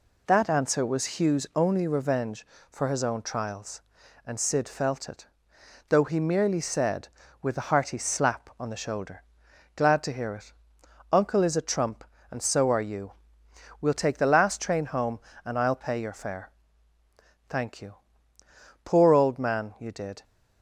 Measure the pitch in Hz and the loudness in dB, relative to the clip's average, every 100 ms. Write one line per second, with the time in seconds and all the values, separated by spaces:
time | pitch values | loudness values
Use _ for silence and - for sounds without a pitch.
0 | _ _ - 196 220 151 131 - 123 131 | _ _ 2 2 4 0 0 -2 0 -2
1 | - - 160 143 - - 175 190 175 147 | -4 0 2 2 -2 0 2 2 0 -2
2 | 135 131 113 107 - - _ - 135 135 | 0 -2 -2 -8 -16 -20 _ -4 -2 0
3 | 123 117 - 120 107 101 104 - _ _ | -2 -4 -6 -6 -6 -8 -14 -18 _ _
4 | - - - 117 - 143 127 - 135 139 | -20 -18 -12 -4 -2 -2 -4 -2 -2 -2
5 | - - - _ _ _ - - _ 151 | -10 -16 -20 _ _ _ -20 -20 _ 4
6 | 143 165 160 180 208 180 - - 117 98 | 4 0 0 2 2 0 -2 0 0 -2
7 | - _ - _ 135 131 - 147 135 120 | -10 _ -20 _ -4 -4 2 0 2 -6
8 | - - 135 117 - - 117 110 - 107 | -6 0 0 0 -14 -12 -10 -8 -6 -6
9 | 95 90 _ _ _ - _ - 151 151 | -8 -14 _ _ _ -20 _ 0 2 2
10 | 156 127 113 104 - _ _ _ _ - | -2 -6 -6 -8 -14 _ _ _ _ -20
11 | - 175 202 208 180 160 - - 117 107 | 2 2 4 2 2 0 -2 -2 -2 -4
12 | - _ _ 123 - 147 131 117 104 104 | -20 _ _ -8 -2 2 2 2 -2 -8
13 | 98 - _ _ _ - - - 147 139 | -10 -16 _ _ _ -20 -20 -4 -2 0
14 | 151 139 139 151 196 - - 165 147 131 | -2 2 4 4 4 -2 -2 -2 -2 -2
15 | 120 117 - - 120 120 123 131 - 120 | -2 -6 -16 -16 -6 0 0 -2 -4 -6
16 | 110 - 110 95 - _ _ _ _ _ | -6 -8 -10 -10 -12 _ _ _ _ _
17 | _ _ _ _ _ 139 117 - 101 - | _ _ _ _ _ -6 -6 -10 -18 -18
18 | _ _ _ _ _ - - _ - 170 | _ _ _ _ _ -20 -20 _ 2 6
19 | 170 147 139 127 123 113 107 - 117 107 | 8 8 6 0 -2 -2 -6 -12 -14 -10
20 | 98 98 _ _ _ _ | -12 -12 _ _ _ _